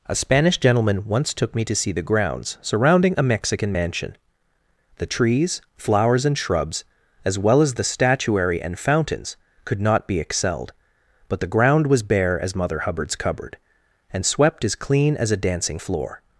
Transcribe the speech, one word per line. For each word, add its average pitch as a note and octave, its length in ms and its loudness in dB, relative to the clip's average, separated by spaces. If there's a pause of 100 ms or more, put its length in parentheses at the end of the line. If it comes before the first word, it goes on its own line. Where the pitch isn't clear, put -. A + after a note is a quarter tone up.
A - 80 -4
Spanish D3+ 420 2
gentleman G#2+ 480 2
once A2 260 -2
took - 220 -4
me A2+ 120 -2
to A2 100 -4
see - 160 -4
the E2+ 100 -2
grounds D#2+ 600 -2
surrounding F3+ 560 4
a - 60 0
Mexican G#2+ 500 0
mansion. F2 460 -4 (800)
The - 100 -4
trees, B2+ 540 0 (160)
flowers, A#2 480 2
and D3 140 0
shrubs, D#2+ 460 -4 (400)
as G2 140 -2
well A2+ 220 4
as C#3 140 2
the G#2 100 -4
statuary G2+ 800 0
and E2+ 160 -8
fountains, D3 580 -2 (280)
could G2+ 160 -4
not G#2+ 260 2
be F2+ 140 -2
excelled, D2+ 520 -4 (540)
but G2 140 -4
the F#2 60 -2
ground C3+ 420 4
was C3 140 4
bare F#2 380 2
as F#2 140 -4
Mother E2+ 260 -2
Hubbard's E2 360 -6
cupboard, - 400 -6 (540)
and F#2 140 -4
swept - 400 2
as G#2 120 -2
clean C#3+ 400 0
as A2 140 -2
a G2 120 0
dancing E2+ 380 -4
floor. - 440 -6 (180)